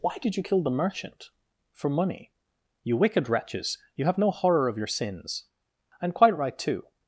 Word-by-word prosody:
"Why - - -2
did 225 -7 -2
you 195 - -1
kill 190 0 +1
the 130 - 0
merchant?" 175 +10 -4 0.4
"For 145 - -3
money." 170 +5 -2 0.5
"You 120 0 0
wicked 220 - +3
wretches, 400 -1 -2 0.2
you - - -3
have 180 +2 +2
no 205 -1 +4
horror 175 -7 +3
of 115 -3 -2
your 105 0 -4
sins?" 95 -4 -4 0.6
"And 175 0 -3
quite 230 -5 +7
right 135 -4 -3
too!" - - -4
175 Hz, 185 wpm, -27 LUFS, 130-195 Hz, 0.6 s, quite